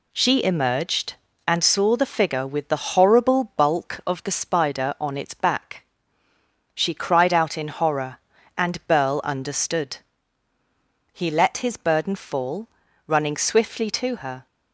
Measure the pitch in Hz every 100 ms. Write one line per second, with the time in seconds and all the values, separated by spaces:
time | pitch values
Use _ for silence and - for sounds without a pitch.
0 | _ - - 262 185 170 131 127 175 -
1 | - - _ _ - 170 - - 208 233
2 | 269 - 190 131 135 147 - 151 - 185
3 | 190 240 240 262 240 - 147 165 - -
4 | - 180 - - - 180 151 139 131 -
5 | 147 139 - - - 139 _ - _ _
6 | _ _ _ _ _ _ _ - - 156
7 | - 170 180 175 160 - 151 - 160 143
8 | 131 123 _ _ _ - 175 165 - 160
9 | 135 143 - 135 135 139 - 165 139 -
10 | _ _ _ _ _ _ _ _ _ _
11 | _ - 170 151 185 - 247 - 165 156
12 | 175 196 - 139 127 175 226 _ _ _
13 | - 156 151 151 - 226 226 - 220 -
14 | 254 240 135 131 _ _ _